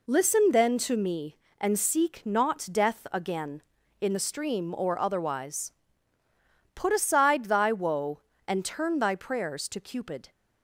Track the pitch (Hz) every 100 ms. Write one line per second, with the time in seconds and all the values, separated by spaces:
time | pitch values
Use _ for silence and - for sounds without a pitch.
0 | - 277 359 440 415 226 233 247 - 233
1 | 190 170 151 _ _ _ 208 208 - 311
2 | 330 - 220 208 269 - - 185 208 -
3 | - 190 175 165 147 147 _ _ _ _
4 | 202 190 - - 302 214 170 - 185 175
5 | 196 190 160 135 135 - - _ _ _
6 | _ _ _ _ _ _ _ - 370 415
7 | - 294 277 294 208 208 208 220 175 151
8 | 143 147 _ _ - 190 185 - 330 320
9 | 208 190 - 254 170 143 - 196 - 247
10 | - 135 - _ _ _